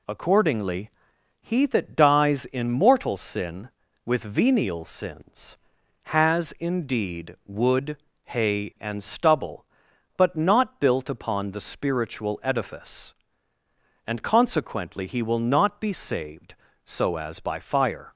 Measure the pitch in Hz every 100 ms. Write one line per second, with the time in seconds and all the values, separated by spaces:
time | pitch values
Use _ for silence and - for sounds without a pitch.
0 | - 110 170 202 180 113 98 90 110 _
1 | _ _ _ _ - 240 277 208 - 120
2 | 143 147 147 139 - 127 120 123 208 269
3 | 123 95 - 107 87 87 117 _ _ _
4 | - 120 104 110 240 247 110 85 82 -
5 | 98 73 - - - - _ _ _ _
6 | - 156 160 165 160 - 170 180 143 123
7 | 98 85 82 92 - 101 123 127 139 151
8 | _ _ - 120 110 104 104 _ 107 104
9 | - - 165 151 82 76 _ _ _ _
10 | _ - 180 156 165 220 254 _ 139 131
11 | 131 127 - 101 98 98 - - 143 131
12 | 113 - 104 104 127 127 101 76 - -
13 | - _ _ _ _ _ _ _ _ _
14 | - 113 - 226 247 151 - 107 90 -
15 | 95 123 113 117 117 143 196 _ 214 190
16 | - 98 76 78 - - _ _ - -
17 | 101 82 78 82 92 80 - 139 127 76
18 | 71